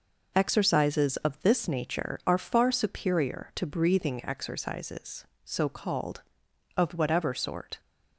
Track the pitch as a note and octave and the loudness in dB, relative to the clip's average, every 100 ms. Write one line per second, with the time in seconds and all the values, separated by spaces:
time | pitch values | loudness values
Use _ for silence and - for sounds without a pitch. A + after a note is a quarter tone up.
0 | _ _ _ G3 F#3+ - G3 D#3 D3 D3 | _ _ _ 0 2 2 4 4 2 2
1 | C#3+ - D3+ - F#3 B3 - C3 B2+ - | 0 2 -2 2 2 2 0 -4 -4 -6
2 | - - - F3+ - A#3 B3+ - G#3 - | -6 -4 0 0 2 2 4 2 -2 -2
3 | F#3 F3+ C#3 - - - D#3 E3+ E3+ F#3 | 0 2 0 -4 -10 -6 -4 2 2 4
4 | D3+ B2 - C#3 - - - - - - | 0 -4 -6 -8 -8 -6 -6 -6 -8 -10
5 | - - - _ - - D3 - F#3+ C3+ | -12 -16 -18 _ -10 -2 -2 -2 -6 -4
6 | - - _ _ _ _ _ - F3 E3 | -6 -10 _ _ _ _ _ 0 0 0
7 | D3+ E3 D#3 - - - - - _ _ | 2 2 2 -4 -6 -6 -10 -16 _ _
8 | _ | _